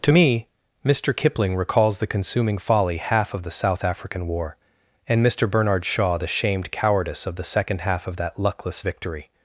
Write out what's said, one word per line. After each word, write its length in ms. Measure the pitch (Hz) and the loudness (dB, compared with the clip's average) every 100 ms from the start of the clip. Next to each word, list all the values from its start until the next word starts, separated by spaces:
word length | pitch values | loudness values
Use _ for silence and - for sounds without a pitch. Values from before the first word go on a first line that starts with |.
To 100 | - | 6
me, 340 | 165 160 117 - _ _ _ | 6 6 2 -4 _ _ _
Mister 300 | 131 139 - | 0 0 0
Kipling 440 | 123 151 - 98 92 | 0 0 2 0 0
recalls 420 | 90 - 110 101 | 2 4 4 2
the 80 | 107 | -2
consuming 520 | 104 95 120 110 101 | -2 -2 0 0 -2
folly 380 | - 107 92 82 | 0 2 2 -2
half 380 | - 113 104 | 0 0 0
of 80 | 98 | -6
the 100 | 90 | -4
South 320 | - 101 90 | 0 0 0
African 440 | 92 87 - 95 85 | -2 -4 -8 -6 -4
war, 280 | 85 80 - _ _ _ _ - | -4 -6 -10 _ _ _ _ 0
and 160 | 117 | 2
Mister 240 | 120 - 110 | 4 2 2
Bernard 360 | 110 107 95 | 2 2 0
Shaw 340 | 87 - 95 85 | 0 0 0 0
the 100 | 82 | -2
shamed 420 | - 110 98 92 | -2 -2 -2 -4
cowardice 560 | - 110 101 85 76 - | -2 2 2 0 -4 -6
of 80 | |
the 100 | 87 | -4
second 360 | 90 107 - 90 | 0 0 0 -4
half 260 | 92 90 - | -2 -2 -4
of 100 | 87 | -6
that 220 | 85 - | -6 -2
luckless 440 | 98 - 90 - | -4 -2 -6 -4
victory. 500 | 95 - 90 78 - _ | -6 -6 -8 -8 -12 _